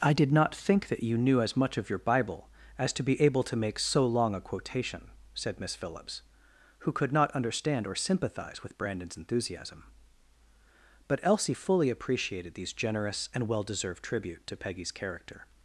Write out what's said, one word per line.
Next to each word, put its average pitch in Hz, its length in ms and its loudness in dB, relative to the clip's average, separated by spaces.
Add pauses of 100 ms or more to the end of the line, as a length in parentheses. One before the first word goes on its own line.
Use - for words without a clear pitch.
"I 151 120 6
did 143 180 6
not 156 240 6
think - 320 2
that - 160 -2
you 113 120 0
knew 123 260 6
as 107 140 0
much 131 220 2
of 107 120 -4
your 98 100 -2
Bible 117 500 2 (280)
as 131 160 0
to - 100 -4
be 135 180 4
able 135 240 6
to - 120 -4
make 107 220 0
so - 280 2
long 117 280 4
a 92 60 -2
quotation," 92 720 -6 (240)
said - 260 -8
Miss 95 160 -8
Phillips, - 460 -12 (580)
who 160 120 -2
could 135 200 -2
not 147 200 4
understand 120 540 -2
or 95 100 -6
sympathize 104 680 -4
with - 140 -14
Brandon's 90 400 -6
enthusiasm; 85 760 -6 (1120)
but 139 160 -2
Elsie 196 300 2
fully 165 400 0
appreciated 98 680 -4
these 92 180 -8
generous 107 600 -4
and 120 140 -2
well 107 160 -2
deserved 98 400 -6
tribute 90 440 -6
to - 80 -10
Peggy's 90 360 -8
character. 95 540 -10 (180)